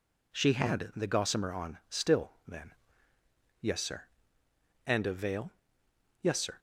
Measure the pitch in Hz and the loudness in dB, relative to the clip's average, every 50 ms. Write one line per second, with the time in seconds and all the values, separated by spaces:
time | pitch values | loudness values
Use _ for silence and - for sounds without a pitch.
0 | _ _ _ _ _ _ - - - 143 127 127 - 117 - 104 - - - 107 | _ _ _ _ _ _ -6 2 4 4 4 4 2 0 0 -2 -4 -6 -4 -4
1 | 107 101 120 107 101 - - 110 98 90 90 92 85 82 80 - _ _ - - | -2 2 2 2 2 2 0 0 -2 -2 -4 -6 -6 -8 -10 -14 _ _ -6 -2
2 | - - 160 110 80 - - _ _ - 85 80 82 85 - _ _ _ _ _ | 4 4 4 4 4 -6 -14 _ _ -14 -14 -14 -14 -16 -20 _ _ _ _ _
3 | _ _ _ _ _ _ _ _ _ _ _ _ - 107 92 - - - - - | _ _ _ _ _ _ _ _ _ _ _ _ -2 -2 -2 -2 -4 -6 -8 -10
4 | - _ _ _ _ _ _ _ _ _ _ _ _ _ _ _ _ - 123 113 | -12 _ _ _ _ _ _ _ _ _ _ _ _ _ _ _ _ 0 2 2
5 | 98 101 92 92 101 101 98 101 120 180 _ _ _ _ _ _ _ _ _ _ | 2 0 -2 -2 -2 -2 -2 -2 -4 -8 _ _ _ _ _ _ _ _ _ _
6 | _ _ _ _ - 180 - - - - - - | _ _ _ _ 0 0 0 0 -4 -6 -8 -12